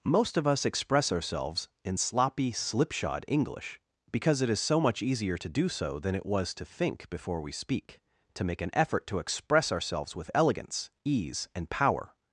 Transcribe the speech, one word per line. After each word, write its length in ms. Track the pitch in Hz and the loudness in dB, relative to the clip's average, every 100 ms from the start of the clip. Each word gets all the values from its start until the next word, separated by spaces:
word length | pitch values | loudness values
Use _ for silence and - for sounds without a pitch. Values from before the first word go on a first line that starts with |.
Most 320 | - 180 233 | 4 4 4
of 120 | 175 147 | 2 2
us 180 | 139 | 2
express 460 | 117 - - 139 - | 2 -2 2 2 4
ourselves 560 | 87 - 78 69 82 - _ | 0 0 -4 -4 -6 -10 _
in 140 | 98 95 | -4 -2
sloppy, 560 | - 117 131 - 127 | 0 2 2 2 -2
slipshod 720 | 110 - 110 156 - 78 71 - | -2 -2 0 0 0 -2 -4 0
English, 540 | 151 131 - - - _ _ _ | 0 0 -4 -12 -16 _ _ _
because 280 | 120 160 139 | 0 2 2
it 80 | 123 | 2
is 120 | 107 | 2
so 180 | - 156 | 2 4
much 220 | 143 - | 4 2
easier 360 | 117 123 101 87 | -2 0 0 0
to 120 | 87 | -2
do 180 | 76 180 | 0 0
so 320 | - 76 71 | 0 -4 -2
than 160 | 95 | -2
it 100 | 95 | -2
was 280 | - 101 90 | 0 0 0
to 100 | - | -6
think 460 | 90 - 175 - - | -12 -4 -4 -4 -10
before 320 | 87 - 85 | -8 -4 -4
we 100 | 76 | -4
speak, 480 | - - 135 - - _ _ _ | -10 -4 -4 -4 -20 _ _ _
to 120 | - | -4
make 160 | 90 82 | -2 -2
an 80 | 87 | -2
effort 340 | - 160 98 - | 0 0 0 -2
to 120 | 95 | -6
express 540 | - - _ 151 - | -4 -8 _ 2 2
ourselves 420 | 90 - 82 73 | -4 -2 -4 -4
with 160 | 90 80 | -10 -2
elegance, 560 | - 160 101 - - - _ | 2 2 2 -6 -8 -8 _
ease, 460 | 147 139 76 - - | -2 0 0 -6 -8
and 160 | 92 82 | -8 -6
power. 460 | - 139 76 - _ _ | 2 2 2 -6 _ _